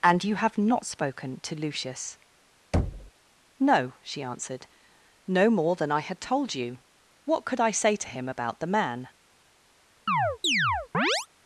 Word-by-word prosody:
"And 175 +1 +7
you 210 +2 +1
have 220 +2 +1
not 220 +4 +3
spoken 135 -3 -5
to 165 - -6
Lucius?" 150 -4 -5 1.4
"No," 270 - +4
she 145 - -7
answered. 125 +1 -8 0.6
"No 190 +4 +6
more 175 -5 +3
than 155 -3 -2
I 150 - +3
had 185 +4 -7
told 260 - -1
you. 125 0 -6 0.5
What 320 +2 +1
could 255 - -3
I 225 -1 +5
say 215 0 +4
to - - -5
him 130 +2 -7
about 120 -3 -5
the 160 - -4
man?" 160 - 0
165 Hz, 135 wpm, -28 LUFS, 130-215 Hz, 1.4 s, And